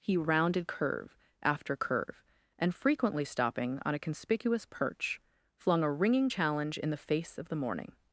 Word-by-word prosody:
He 195 Hz, -3 st, +2 dB
rounded 165 Hz, +2 st, +3 dB
curve -, -, -3 dB, 0.3 s
after 145 Hz, -1 st, +1 dB
curve, -, -, -2 dB, 0.3 s
and 175 Hz, +2 st, +2 dB
frequently 240 Hz, -, +2 dB
stopping 125 Hz, 0 st, -1 dB
on 150 Hz, -, +1 dB
a 150 Hz, -, -2 dB
conspicuous 225 Hz, -, -1 dB
perch, -, -, -2 dB, 0.3 s
flung 170 Hz, -3 st, +3 dB
a 150 Hz, -, +3 dB
ringing 235 Hz, -, +4 dB
challenge 155 Hz, -7 st, 0 dB
in 155 Hz, -, -2 dB
the 150 Hz, -, 0 dB
face 155 Hz, +2 st, -2 dB
of 170 Hz, -, -9 dB
the 165 Hz, -, -3 dB
morning. 125 Hz, -6 st, -4 dB
160 Hz, 160 wpm, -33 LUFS, 150-185 Hz, 0.3 s, ringing